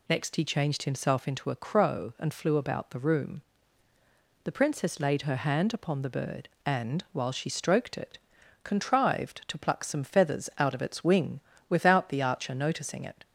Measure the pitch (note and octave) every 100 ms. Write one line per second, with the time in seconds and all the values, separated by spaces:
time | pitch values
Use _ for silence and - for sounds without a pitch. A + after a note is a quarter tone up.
0 | - E3 - - D#3 D3+ D3 C#3+ - C3
1 | - C3 - C3 - B2 - G#3+ E3+ B2+
2 | E2+ - D#3 - E3 D3+ C#3 - - B2
3 | C#3+ D#3 - D#3 _ _ _ _ _ _
4 | _ _ _ _ - - D4 D4 E3+ -
5 | C#3+ C#3+ D3 C3 D3 C#3+ G#3 - - C#3
6 | C3+ C#3 C3+ - - _ - C3 A2+ D#3
7 | - - B2 B2+ C3 - - G3+ - -
8 | - - _ _ - _ - G3+ - C4
9 | A3+ - - - - D#3+ - - - D3+
10 | C3+ G3 E3 C#3 - - C#3+ B2+ - -
11 | E3 F#3+ C#3 C3 _ - _ E3+ F3+ F#3
12 | - C#3 C3 B2+ - C3 D3 E3 D3 B2+
13 | - - -